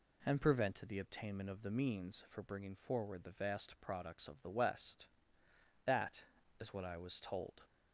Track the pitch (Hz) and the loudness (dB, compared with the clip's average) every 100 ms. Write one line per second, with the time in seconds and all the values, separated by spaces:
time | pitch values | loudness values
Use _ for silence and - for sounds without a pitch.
0 | _ _ - 143 156 127 101 - 107 98 | _ _ 2 6 6 8 4 2 -4 -4
1 | 95 - 107 98 98 98 104 113 135 101 | -4 -4 -2 -2 -2 -2 -2 2 2 0
2 | 90 - - - - 98 98 95 - 123 | -2 -6 -8 -10 -6 -6 -6 -10 -2 0
3 | 104 92 90 92 101 101 - - - 92 | 0 -4 -8 -2 -2 0 -4 -10 -4 -4
4 | 85 85 - 73 90 107 117 - - - | -4 -6 -8 -6 -4 4 4 2 -8 -10
5 | - - _ - - - - _ - 123 | -18 -20 _ -20 -20 -20 -20 _ 4 4
6 | 98 - - - _ - - 98 90 85 | 4 -6 -14 -20 _ -10 -6 -4 -4 -4
7 | 90 - - 95 - - - _ _ | -4 -6 -2 -2 -2 -8 -20 _ _